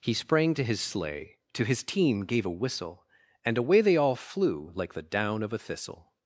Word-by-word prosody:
He 115 - 0
sprang 160 +7 +2
to 140 - 0
his 115 -6 -1
sleigh, 75 -1 -5 0.2
to - - 0
his 130 -2 0
team 130 - +1
gave 120 0 0
a - - -2
whistle, 130 +10 -5 0.4
And 115 +1 +1
away 180 - +6
they 200 -5 +6
all 140 -4 +4
flew 85 - -2
like 90 -1 -6
the 80 - -8
down 105 +6 -2
of 105 - -6
a - - -1
thistle. - - -10
120 Hz, 210 wpm, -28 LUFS, 100-145 Hz, 0.4 s, away